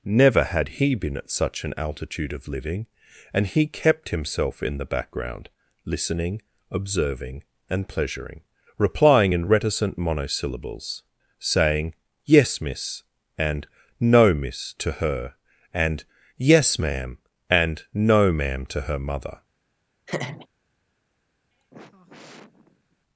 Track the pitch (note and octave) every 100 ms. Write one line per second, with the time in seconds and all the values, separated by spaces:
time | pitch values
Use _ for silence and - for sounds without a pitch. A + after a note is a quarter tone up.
0 | G2 A2 C3+ F#2 C#2 E2+ D2 - C#3 A#2+
1 | D2+ C#2 - - D2 - D#2 - D2+ D2+
2 | D2+ - C#2+ C#2+ D2 C#2 D2 F#2 A2+ _
3 | _ - - G2+ G2+ D#3 D3+ - D#3+ -
4 | - E2 D2 - C#2 - - C#2+ C#2 C2
5 | - B1 B1 G#1 - _ _ _ - -
6 | - E2+ F2 G#2 _ _ _ A2 G2 G2
7 | D2 B1+ B1+ C2+ _ _ _ F#2+ F#2+ -
8 | C#2+ C#2 - - _ _ _ - G2+ -
9 | D3+ B2+ G2 F2 F2 G#2+ A2+ - G2 -
10 | E2+ D#2 C#2 - C#2+ B1 A#1+ A1 - -
11 | _ _ _ _ - F#2+ D#2+ D2+ D#2+ -
12 | _ _ - D3 A#2+ - D2+ C2 - -
13 | _ _ _ - D#2 D2+ - _ _ _
14 | A#2 A#2+ A2 D2+ C2+ - - - E2 D2
15 | D#2 C2+ B1 _ _ _ _ F2+ D#2+ D2+
16 | - _ _ _ C3 D#3+ - - D#2 C2+
17 | B1+ B1+ _ _ _ F2 E2 D#2 - G#2
18 | A2 G#2+ G2+ D#2+ C#2 C2+ C2 D2+ C2+ C#2+
19 | C#2+ C#2+ - - _ _ _ _ _ _
20 | - - B2+ - - _ _ _ _ _
21 | _ _ _ _ _ _ _ - - G3
22 | F3+ - - - - _ _ _ _ _
23 | _